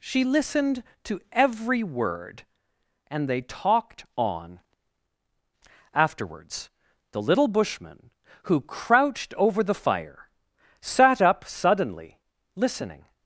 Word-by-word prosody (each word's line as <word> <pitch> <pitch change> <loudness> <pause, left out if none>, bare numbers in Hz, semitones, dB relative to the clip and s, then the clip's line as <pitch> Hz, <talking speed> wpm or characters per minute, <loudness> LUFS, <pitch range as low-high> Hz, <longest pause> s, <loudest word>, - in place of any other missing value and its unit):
She 260 -1 0
listened 275 -1 0 0.2
to 205 -5 -7
every 240 -1 +2
word, 115 - -6 0.6
and 150 -1 -5
they 125 0 -1
talked 220 - -1
on. 90 -6 -4 1.3
Afterwards, - - -2 0.4
the 105 - -5
little 285 - +4
Bushman, 215 0 -3 0.3
who - - +2
crouched 255 +3 +1
over 215 +3 +3
the 205 -1 -1
fire, - - -4 0.5
sat 260 -3 +5
up 180 +1 +4
suddenly, 110 - -1 0.4
listening. - - -4
210 Hz, 100 wpm, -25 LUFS, -, 1.3 s, sat